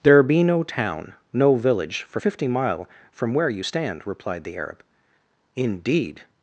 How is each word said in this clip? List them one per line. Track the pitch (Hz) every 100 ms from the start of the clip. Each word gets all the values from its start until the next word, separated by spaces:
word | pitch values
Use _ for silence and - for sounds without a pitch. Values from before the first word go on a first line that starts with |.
"There | 147 143
be | 131 160
no | 175 170
town, | 160 - 107 80 85 - _
no | 120 139
village, | 127 127 107 78 - -
for |
fifty | - 208 - 139
mile | 123 127 82 90 - -
from | - 113
where | 135 160
you | 101
stand," | 95 160 147 78 101
replied | 95 - 87
the | 80 87
Arab. | 76 - _ _ _ _ _ _ _ -
"Indeed!" | 127 92 107 165 95 67 - _